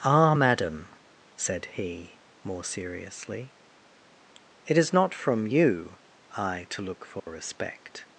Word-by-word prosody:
"Ah, 155 +3 +8
madam!" 125 - +3 0.5
said - - -2
he, 85 0 -9 0.2
more 90 -2 -7
seriously, 95 +7 -8 1.1
"it 155 - +2
is 165 +2 +5
not 185 0 +5
from 110 -5 0
you 95 - +3 0.4
I 90 -3 -3
to 100 - -5
look 95 -1 -9
for - - -12
respect! - - -9
105 Hz, 115 wpm, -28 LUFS, 90-150 Hz, 1.1 s, Ah